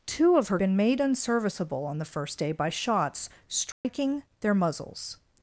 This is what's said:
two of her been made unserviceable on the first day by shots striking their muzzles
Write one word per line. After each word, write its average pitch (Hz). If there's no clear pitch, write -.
two 349
of 254
her 190
been 190
made 233
unserviceable 220
on 147
the 156
first 143
day 156
by 156
shots 180
striking -
their 208
muzzles -